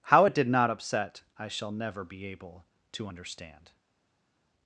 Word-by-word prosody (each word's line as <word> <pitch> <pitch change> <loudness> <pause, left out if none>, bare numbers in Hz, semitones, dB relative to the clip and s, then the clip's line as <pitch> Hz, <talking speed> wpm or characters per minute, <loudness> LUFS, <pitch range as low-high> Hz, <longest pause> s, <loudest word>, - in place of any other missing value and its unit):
How 185 - +9
it 200 - +5
did 145 -4 +2
not 120 -1 +4
upset 110 -3 -4
I - - -10
shall 105 - -6
never 105 -2 -7
be 95 +2 -14
able 95 -3 -15 0.3
to 110 - -8
understand. 90 -4 -14
100 Hz, 155 wpm, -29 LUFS, 90-115 Hz, 0.3 s, How